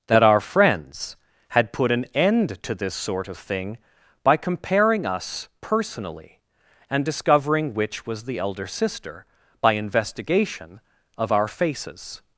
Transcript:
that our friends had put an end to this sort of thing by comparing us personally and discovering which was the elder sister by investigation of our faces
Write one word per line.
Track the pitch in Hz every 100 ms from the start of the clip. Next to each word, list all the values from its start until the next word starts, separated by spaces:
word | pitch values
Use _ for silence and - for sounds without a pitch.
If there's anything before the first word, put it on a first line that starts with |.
| -
that | 113
our | 110 107
friends | - 185 202 92 69 71 - - _ _ _
had | 120 117
put | - 123
an | 120 127
end | 139 185 233 170 95
to | -
this | 101 98
sort | - - 92 95
of | 87
thing | - 95 95 113 _ _ _ _
by | 131 156
comparing | - 180 - 196 220 220 120
us | 92 - - - _
personally | - 220 214 - 95 80 80 _ _ _ _ _ _
and | 139
discovering | 143 - - 147 143 156 156
which | 107 107 - -
was | 110
the | 120 110
elder | 98 98 95
sister | - 220 - - 82 - _ _ _
by | 113
investigation | 107 104 113 110 - 98 185 214 - 82 101 _ _ _ -
of | 110
our | 104 107
faces | - 170 135 - - - - _